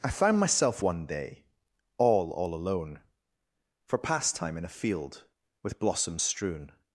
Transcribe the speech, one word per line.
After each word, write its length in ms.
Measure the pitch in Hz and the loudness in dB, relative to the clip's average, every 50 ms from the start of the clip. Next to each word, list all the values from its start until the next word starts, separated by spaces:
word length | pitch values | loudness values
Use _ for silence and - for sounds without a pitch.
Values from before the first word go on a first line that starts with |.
| - | -2
I 60 | 127 | -2
found 300 | - - 196 208 214 208 | 2 4 4 4 6 4
myself 440 | 202 - - - 151 127 110 - | 4 4 4 4 4 2 2 2
one 260 | 98 92 85 82 80 | 0 0 0 0 -4
day 360 | 73 78 73 69 67 - - _ _ _ _ _ _ _ _ _ _ _ | -6 -6 -6 -6 -8 -10 -16 _ _ _ _ _ _ _ _ _ _ _
all, 340 | - 123 123 110 98 87 82 | 4 6 6 6 4 2 0
all 240 | 80 - 90 85 82 | -2 -4 -2 -2 -2
alone, 460 | 80 85 92 98 90 80 78 76 76 _ _ _ _ _ _ _ _ _ _ _ _ _ _ _ _ _ | -4 -2 -2 -2 -2 -4 -6 -12 -16 _ _ _ _ _ _ _ _ _ _ _ _ _ _ _ _ _
For 140 | - - 117 | -2 -2 0
pastime 560 | - - 160 147 - - - - 87 82 80 | 2 0 0 0 0 -2 -2 -2 -4 -4 -4
in 80 | 82 85 | -6 -8
a 60 | 85 | -10
field 560 | - - - 110 98 82 71 67 - - - _ _ _ _ _ _ _ | -8 -4 -2 0 0 -2 -4 -8 -12 -18 -20 _ _ _ _ _ _ _
with 160 | - 101 - | -8 -8 -6
blossoms 460 | _ 107 104 87 - - 87 85 82 | _ 0 0 0 0 -4 -4 -2 -2
strewn. 540 | - - - - 104 92 82 76 71 73 _ _ _ _ | -2 -2 -2 -2 -4 -4 -4 -6 -10 -14 _ _ _ _